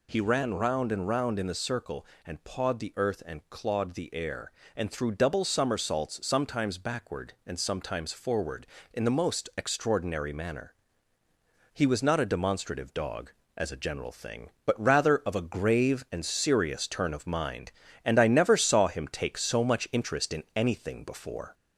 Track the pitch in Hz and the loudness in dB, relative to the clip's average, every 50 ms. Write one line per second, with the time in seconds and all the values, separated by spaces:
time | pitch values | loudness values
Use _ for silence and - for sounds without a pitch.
0 | _ - - 110 101 104 120 135 139 120 98 87 110 123 131 131 127 113 107 98 | _ -2 -2 0 2 2 2 2 0 -2 -2 0 0 0 0 0 0 0 0 -2
1 | 90 95 113 127 123 120 107 98 95 92 87 - - - 127 120 - - 76 69 | 0 0 0 0 0 0 -2 -2 -2 -2 -4 -4 -2 -2 -4 -4 -4 -6 -8 -8
2 | - - - _ _ - 80 - _ - - - 127 131 127 110 110 92 _ 104 | -8 -14 -20 _ _ -12 -12 -12 _ -12 -6 -2 0 0 0 -2 -6 -6 _ 0
3 | 101 101 95 - - 85 82 76 _ _ - - - 113 101 101 98 90 87 - | 0 0 0 -4 -12 -12 -12 -12 _ _ -16 -6 -2 -2 0 0 -2 -2 -6 -8
4 | 85 - - 82 82 78 67 60 - - _ _ - - _ - 110 101 - - | -10 -8 -6 -6 -4 -4 -6 -8 -10 -14 _ _ -20 -14 _ -6 -6 -4 -2 -2
5 | 123 117 104 - 123 139 170 196 190 - - - 139 123 113 95 - - 90 78 | -2 -2 2 2 2 4 4 0 0 0 0 0 0 0 0 -2 -2 -2 -2 -2
6 | 76 - - - - - 135 135 143 - - 120 110 101 90 92 92 117 120 117 | -2 -4 -8 -10 -2 0 0 0 0 -2 -2 -4 -2 -2 -4 -4 -6 -8 -8 -8
7 | _ - 73 69 65 - - _ _ - 92 - - - 98 92 - - 98 87 | _ -8 -8 -8 -8 -12 -18 _ _ -10 -6 -4 -2 -2 -2 -4 -4 -4 -4 -4
8 | 82 - - - - 127 120 107 90 73 65 - - _ - - - _ - 120 | -4 -6 -10 -8 -4 0 0 0 0 -2 -6 -8 -12 _ -20 -20 -20 _ -4 0
9 | 110 120 127 147 180 160 - - - - _ - - - - - - 117 110 95 | 2 2 4 4 2 0 0 -2 -8 -6 _ -8 -4 -4 -6 -4 0 2 2 2
10 | 82 87 82 76 73 73 73 76 82 87 76 65 - - _ _ _ _ _ _ | 2 -2 -2 -2 -2 -4 -4 -6 -6 -6 -8 -10 -12 -14 _ _ _ _ _ _
11 | _ _ _ _ _ _ _ _ _ _ _ _ _ _ _ - 147 131 127 110 | _ _ _ _ _ _ _ _ _ _ _ _ _ _ _ 2 4 4 4 4
12 | 135 143 160 160 127 101 101 87 90 95 98 95 - - 76 67 65 64 _ 80 | 4 4 4 4 4 2 2 2 2 2 0 0 -2 -6 -6 -8 -8 -6 _ -4
13 | 78 65 55 57 60 - _ _ _ _ _ - 80 69 67 65 - 82 73 69 | -4 -4 -6 -8 -10 -14 _ _ _ _ _ -6 -6 -6 -6 -6 -6 -6 -6 -4
14 | 62 62 - - - 57 55 57 58 - _ _ _ - - - 107 123 135 147 | -8 -10 -12 -12 -12 -12 -12 -12 -14 -18 _ _ _ -2 0 4 4 6 6 6
15 | 147 151 147 - - 104 95 98 87 85 - 87 95 110 113 120 127 131 139 127 | 6 4 2 4 2 -2 -2 -2 -4 -4 -4 0 2 4 4 4 4 2 2 -2
16 | - _ - 85 80 - - - - 156 139 113 87 76 65 - - - - - | -4 _ -8 -6 -6 -4 -4 -2 2 4 4 4 4 0 -2 -6 -6 -6 -2 -2
17 | 95 82 76 73 - 87 85 82 80 69 62 60 - - _ - - - - - | -2 -2 -2 -4 -4 -4 -2 -2 -2 -4 -6 -8 -14 -16 _ -20 -20 -20 -20 -4
18 | _ 120 113 123 117 113 117 147 175 233 220 - - - - 110 98 82 - 85 | _ 4 6 8 8 8 8 6 8 6 6 4 6 4 6 6 6 4 2 -4
19 | 78 - - - 90 80 - - - - - 117 120 123 117 110 - - - 120 | -6 -6 -4 -4 -4 -4 -2 -4 -4 0 2 2 4 4 2 0 0 -2 -2 -2
20 | 117 - 82 71 - - 82 78 - _ _ 110 123 123 104 - - 73 64 58 | 0 -2 -4 -4 -4 -4 -4 -8 -8 _ _ 2 2 2 2 0 -4 -8 -8 -8
21 | - - 78 - - - 57 58 - - - _ _ _ _ | -10 -12 -12 -10 -10 -8 -8 -8 -10 -10 -16 _ _ _ _